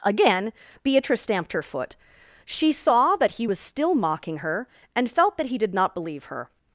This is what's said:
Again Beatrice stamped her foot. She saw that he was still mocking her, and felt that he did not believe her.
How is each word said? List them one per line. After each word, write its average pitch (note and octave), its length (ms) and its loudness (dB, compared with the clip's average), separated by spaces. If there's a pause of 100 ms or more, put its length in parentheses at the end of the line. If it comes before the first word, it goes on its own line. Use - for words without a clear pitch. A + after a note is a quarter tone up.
Again G#3+ 480 2 (320)
Beatrice C4+ 380 2
stamped F#3 320 -2
her E3 100 -4
foot. - 340 -8 (500)
She - 260 0
saw C#4 460 4
that B3+ 140 0
he A#3 140 -6
was G3+ 160 -2
still D#4+ 360 -2
mocking D#3+ 420 -2
her, E3+ 300 -6 (280)
and B3 140 0
felt F#4 280 2
that D4 100 -4
he B3 100 -6
did G3 160 -2
not F#3+ 220 0
believe D#3+ 300 -8
her. B2 240 -10 (240)